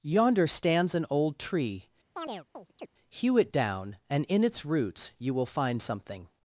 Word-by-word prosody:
Yonder 200 +3 +5
stands 175 +3 +2
an 165 -2 +1
old 150 +1 +1
tree; 115 - -3 1.2
hew 250 0 +1
it 215 - +5
down, 100 -7 -2
and 145 +1 0
in 200 +5 +3
its 230 -10 0
roots 145 - -2
you 130 +2 -3
will 130 -1 0
find 125 -4 -2
something." 100 -5 -8
145 Hz, 150 wpm, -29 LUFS, 115-175 Hz, 1.2 s, Yonder